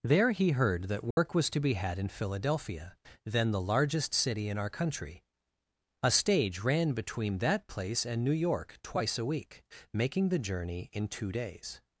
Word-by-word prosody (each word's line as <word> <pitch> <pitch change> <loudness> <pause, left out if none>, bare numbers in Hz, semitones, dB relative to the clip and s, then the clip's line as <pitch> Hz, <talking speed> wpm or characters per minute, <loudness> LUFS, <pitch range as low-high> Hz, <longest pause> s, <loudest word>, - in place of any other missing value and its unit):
There 180 - +6
he 190 -4 +3
heard 100 - +2
that 100 0 -3
work 165 +9 0
was 160 -5 +4
to 150 - 0
be 140 -3 +2
had 95 -2 -3
in 100 - -2
Philadelphia, 100 - -4 0.3
then 115 0 +1
the 100 -2 0
largest 140 - +2
city 105 -5 +2
in 100 - -3
our 105 0 -2
country. 140 - -4 0.8
A - - +5
stage 95 -2 +4
ran 145 +6 +2
between 110 -3 -3
that 200 - +1
place 105 +4 -2
and 120 0 -3
New 140 +4 +3
York 170 +2 -2
twice - - -1
a - - -2
week, - - -5 0.3
making 140 - +1
the 180 -1 +1
journey 90 -6 -5
in 105 +1 -3
two 105 -1 -6
days. 115 -5 -7
115 Hz, 180 wpm, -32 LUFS, 100-150 Hz, 0.8 s, There